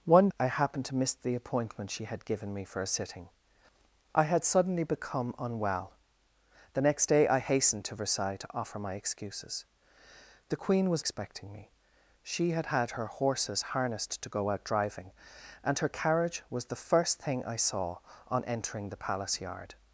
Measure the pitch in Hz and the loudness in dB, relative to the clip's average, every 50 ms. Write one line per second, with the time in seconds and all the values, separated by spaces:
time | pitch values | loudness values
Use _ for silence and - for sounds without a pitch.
0 | _ 165 160 180 196 196 - - 131 127 - - 147 - - 143 127 - 135 131 | _ 10 10 10 10 8 2 2 0 0 2 2 0 0 0 -4 -6 -2 0 0
1 | 131 131 - _ - 127 123 120 _ - - 123 117 107 - - 104 101 - - | 0 0 -2 _ -2 -2 -2 -2 _ -2 -2 -2 -2 -4 -6 -8 -8 -8 -8 -8
2 | 110 107 117 107 - - 110 104 110 101 101 101 95 - - 95 95 - - - | -6 -8 -8 -10 -2 -4 -4 -2 -2 -6 -6 -6 -8 -6 -4 -4 -2 -2 -2 -4
3 | 101 - - 92 85 - _ _ _ _ _ _ _ - _ _ _ _ _ _ | -4 -6 -8 -16 -16 -18 _ _ _ _ _ _ _ -20 _ _ _ _ _ _
4 | _ _ - 160 151 151 175 165 - - - 190 180 185 185 170 160 - 156 - | _ _ 2 2 4 4 2 2 2 4 4 4 4 4 0 0 0 0 -2 -4
5 | - - - 135 120 123 - - 135 120 117 110 107 101 95 92 95 95 - _ | -4 -4 -2 -2 -2 -2 -4 -6 -6 -6 -4 -2 0 0 0 -2 -4 -8 -18 _
6 | _ _ _ _ _ _ _ _ _ _ _ - - _ _ 135 135 147 143 - | _ _ _ _ _ _ _ _ _ _ _ -20 -20 _ _ 4 4 4 4 4
7 | - - 151 147 151 - 127 131 - - 139 135 - - - 104 - - 113 101 | 2 6 6 6 8 6 4 2 4 2 2 4 4 2 0 0 -6 -8 -6 -6
8 | 107 - - - 98 98 98 98 - - - 123 110 - - 110 104 98 92 104 | -2 -2 -2 0 0 -2 -4 -6 -10 -8 -6 -6 -6 -6 -8 -8 -6 -6 -6 -6
9 | - - - - 107 101 - - - - - - - _ _ _ _ _ _ - | -6 -6 -6 -6 -10 -10 -10 -12 -10 -10 -10 -10 -10 _ _ _ _ _ _ -20
10 | - - - - - - - - _ _ 151 - - - 190 190 190 190 170 151 | -20 -20 -20 -20 -20 -20 -20 -20 _ _ -6 -4 2 2 2 4 4 2 0 0
11 | - - - - 101 - - - - 101 101 104 101 _ _ _ _ _ _ _ | 0 -4 -6 -6 -10 -10 -10 -16 -14 -14 -14 -16 -16 _ _ _ _ _ _ _
12 | _ _ _ _ _ - - - 170 175 165 165 156 - 151 135 120 117 - 127 | _ _ _ _ _ -8 -2 0 0 2 2 0 0 2 2 2 2 0 -2 -6
13 | 113 104 - - 135 135 131 - - - 101 - - - - 135 127 123 113 101 | -6 -6 -4 0 2 2 2 2 -2 -2 -2 -4 -4 -2 -2 0 0 0 -2 -4
14 | - - - - - 113 - 107 101 101 101 95 - - 113 107 104 104 - - | -6 -6 -8 -10 -10 -4 -2 0 0 0 0 -2 -2 0 2 2 2 0 -2 -8
15 | 95 95 - - - - - - - - - - - - 180 - 165 143 - - | -14 -14 -18 -20 -20 -20 -20 -20 -20 -20 -20 -4 -2 -2 0 0 -2 -2 -2 -2
16 | - 160 160 165 170 170 - - - _ - 123 - - 120 - - - 175 165 | 0 2 2 2 2 0 -4 -8 -10 _ -6 -6 -4 -6 -8 -10 0 4 4 4
17 | 170 - - - - 151 131 127 - - 117 110 - - - 101 92 87 90 - | 4 2 -2 -2 -2 -4 -4 -2 -4 -6 -2 0 0 0 0 0 -2 -2 -4 -8
18 | _ - - - - - 123 123 - - 120 113 - - - 110 101 98 101 - | _ -20 -20 -20 -6 -2 -2 -2 0 -2 -4 -4 -4 -6 -6 -6 -6 -6 -8 -8
19 | - - 101 95 98 95 - - 95 90 90 92 92 - - _ _ _ | -4 -4 -2 -2 -2 -4 -4 -4 -4 -8 -8 -10 -12 -16 -18 _ _ _